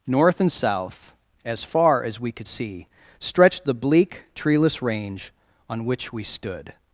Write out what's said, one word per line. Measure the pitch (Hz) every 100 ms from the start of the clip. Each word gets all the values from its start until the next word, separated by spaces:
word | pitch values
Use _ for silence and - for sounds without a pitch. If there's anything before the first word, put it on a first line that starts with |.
| -
North | 131 170 175
and | 185
south, | - 113 98 92 - - _ _ _
as | 117 113
far | - 160 165 131
as | 117 107
we | 120
could | - 110
see, | - 113 90 - _ - _
stretched | - - 180 -
the | -
bleak, | 120 135 160 202 - -
treeless | - 151 151 156 -
range | 123 107 104 95 - _ _ _ -
on | 113
which | 113 127 -
we | 117
stood. | 101 - 104 87 71 - _